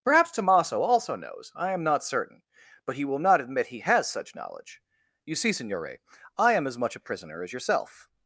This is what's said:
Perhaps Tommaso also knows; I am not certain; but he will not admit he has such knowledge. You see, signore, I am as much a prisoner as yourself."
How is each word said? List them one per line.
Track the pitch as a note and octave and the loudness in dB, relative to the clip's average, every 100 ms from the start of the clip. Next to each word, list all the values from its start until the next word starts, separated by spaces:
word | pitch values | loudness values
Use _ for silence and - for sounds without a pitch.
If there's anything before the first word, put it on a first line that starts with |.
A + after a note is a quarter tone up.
Perhaps | - D#4 E4 | 6 4 4
Tommaso | - F#3 F#3 D#3+ A2 | 0 6 6 4 0
also | F3 B3 A#3 | 4 2 2
knows; | A2 C2 G1+ - | -8 -8 -14 -16
I | - F3+ | -6 -4
am | F#3 | -2
not | D#3+ C#3+ | 0 0
certain; | - B2+ - - _ _ - - | 0 -4 -4 -12 _ _ -20 -12
but | - | -8
he | C3 | -4
will | C#3 C#3 | -2 0
not | F#3 F3 | 4 4
admit | B2 C3 A#2 | 4 -2 -2
he | A#2+ | -4
has | E3 A3+ - | 0 0 0
such | - - | -8 -10
knowledge. | E2+ G1+ G1+ - - _ _ _ _ | -12 -12 -14 -18 -20 _ _ _ _
You | - | -8
see, | D#3 A3+ | -2 -2
signore, | F3+ A#2 F#2 D2+ B1+ _ - - - | -2 -4 -4 -6 -12 _ -20 -12 2
I | A3+ | 4
am | G#3+ C3+ | 4 0
as | A#2+ | -2
much | A#2+ - | -4 -4
a | |
prisoner | - G2+ E2+ D#2+ | -8 -8 -8 -8
as | F2+ | -8
yourself." | B2+ - F#3+ - - - _ | -6 0 -2 -2 -16 -20 _